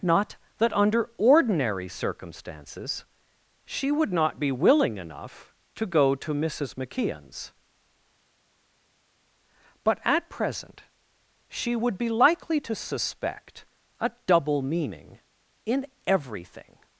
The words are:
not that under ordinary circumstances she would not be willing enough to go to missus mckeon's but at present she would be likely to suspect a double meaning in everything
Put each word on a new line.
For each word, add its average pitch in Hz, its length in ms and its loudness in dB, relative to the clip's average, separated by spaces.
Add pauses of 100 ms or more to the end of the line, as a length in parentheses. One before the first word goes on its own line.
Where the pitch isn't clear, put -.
not 180 360 2 (200)
that 233 180 0
under 208 420 2
ordinary 180 720 4
circumstances 90 1160 -8 (600)
she - 260 -4
would 294 200 0
not 160 300 0
be 139 120 0
willing 151 460 4
enough 85 560 -12 (220)
to 220 100 -4
go 143 300 4
to 151 180 -6
missus 147 420 -4
mckeon's 123 760 -6 (2250)
but 214 220 2
at 311 240 0
present - 540 -6 (640)
she - 260 -4
would 226 220 -2
be 233 120 -2
likely 294 520 2
to 226 140 -4
suspect - 920 -6 (340)
a 226 120 -2 (140)
double 147 360 4
meaning 113 580 -4 (440)
in 254 220 -2 (200)
everything 135 720 -4 (220)